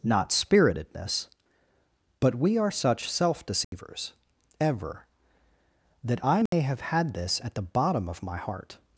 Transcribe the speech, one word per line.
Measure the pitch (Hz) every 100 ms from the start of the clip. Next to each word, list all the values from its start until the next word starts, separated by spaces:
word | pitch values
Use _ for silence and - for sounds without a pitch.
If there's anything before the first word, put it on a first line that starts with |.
"Not | 113 104 92
spiritedness. | - - 202 143 78 78 - 92 - - _ _ _ _ _ _ _ _ _
But | 131
we | 120 170 226
are | 208
such | - 131 113 -
'self | - 175 160
deceivers | - 101 - 90 - - - _ _ _ _ _
ever' | 156 113 78 - - _ _ _ _ _ _ _ _ _
that | 117 120
I | - 185
may | 226 175
have | 139 135
had | - 160 170
this | 92 87 -
at | 117
the | -
bottom | 92 120 156 147 87
of | 87
my | 92 87
heart." | - 95 - - _